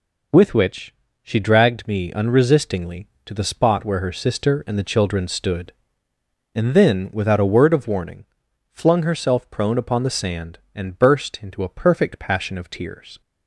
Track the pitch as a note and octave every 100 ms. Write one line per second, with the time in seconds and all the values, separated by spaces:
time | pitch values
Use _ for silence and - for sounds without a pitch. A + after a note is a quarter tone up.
0 | _ _ _ E3 G3+ A2+ F#2+ - - _
1 | _ _ - A#2 G2+ A2 A#2+ A#2 - G2
2 | F2 - A2+ C3 B2 D3+ - F#2 F2 F2
3 | - _ - G#2 G2 - A#2+ G2+ G#2+ F#2+
4 | F#2 - B2 - C#3+ C#3+ B2+ G2+ F#2+ A2+
5 | G2+ G2+ F2+ - G2 F2 E2+ _ _ _
6 | _ _ _ _ _ A2 A#2 D#3 F#3 F#2+
7 | F#2+ G#2+ G#2 G#2 G2 A2 D3+ D#3+ A#2 G2
8 | E2 E2+ - _ _ _ _ - D#3+ F3
9 | D#3+ D#3+ - B2 _ - G#2 B2 A#2+ A#2+
10 | C3 - F#2+ E2+ E2 - _ - F#2+ F2+
11 | B2+ C#3+ - - G2+ - F#2 - F3+ E3
12 | - - - F#2+ - F#2 F2 - F2+ F#2
13 | - - _ _